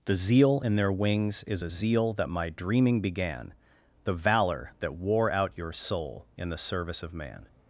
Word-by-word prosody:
The 100 - +1
zeal 135 +9 +5
in 115 -5 0
their 100 -1 +2
wings 105 +1 +1
is 100 -5 -4
a 85 -1 -5
zeal 110 +6 +1
that - - -3
my 85 -1 -4
dreaming 115 +9 +2
began, 90 -9 -5 0.5
The 100 - -2
valor 85 -2 +1
that - - -5
wore 105 +5 +1
out 95 -1 -1
your 85 -1 -8
soul - - -5
in 90 - -7
the 80 - -6
service 85 0 0
of 85 -1 -11
man. 75 -6 -12
95 Hz, 185 wpm, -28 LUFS, 85-110 Hz, 0.5 s, zeal